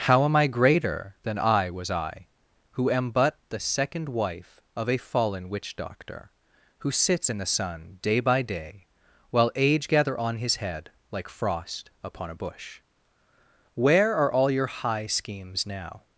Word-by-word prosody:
How 130 Hz, +2 st, +7 dB
am 150 Hz, +1 st, +2 dB
I 150 Hz, -1 st, +6 dB
greater 130 Hz, -, +3 dB
than 110 Hz, -4 st, -5 dB
I 105 Hz, -4 st, +3 dB
was 90 Hz, +2 st, -7 dB
I 85 Hz, -2 st, -5 dB, 0.5 s
who 130 Hz, +1 st, 0 dB
am 125 Hz, -1 st, 0 dB
but -, -, +3 dB
the -, -, -5 dB
second 145 Hz, +3 st, -1 dB
wife 95 Hz, -8 st, -5 dB, 0.2 s
of 115 Hz, +1 st, -4 dB
a 125 Hz, -, +3 dB
fallen 105 Hz, -7 st, -2 dB
witch 100 Hz, +1 st, -7 dB
doctor, -, -, -12 dB, 0.5 s
who 140 Hz, -, -3 dB
sits 165 Hz, +1 st, +3 dB
in 120 Hz, -, -3 dB
the 95 Hz, -, -6 dB
sun, 85 Hz, 0 st, -2 dB
day 110 Hz, +4 st, +2 dB
by 125 Hz, +1 st, +3 dB
day, 90 Hz, -4 st, -8 dB, 0.4 s
while 120 Hz, -1 st, +4 dB
age 145 Hz, +2 st, +3 dB
gather 150 Hz, -4 st, +3 dB
on 115 Hz, 0 st, -3 dB
his 120 Hz, 0 st, +2 dB
head -, -, -8 dB, 0.2 s
like -, -, -7 dB
frost -, -, -5 dB
upon -, -, -10 dB
a -, -, -11 dB
bush? -, -, -10 dB, 1.0 s
Where 175 Hz, -, +5 dB
are 145 Hz, -2 st, +3 dB
all 130 Hz, +1 st, +4 dB
your 135 Hz, -1 st, +1 dB
high 110 Hz, -3 st, -3 dB
schemes 95 Hz, -3 st, -2 dB
now? 95 Hz, -5 st, -10 dB
120 Hz, 165 wpm, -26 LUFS, 100-135 Hz, 1.0 s, How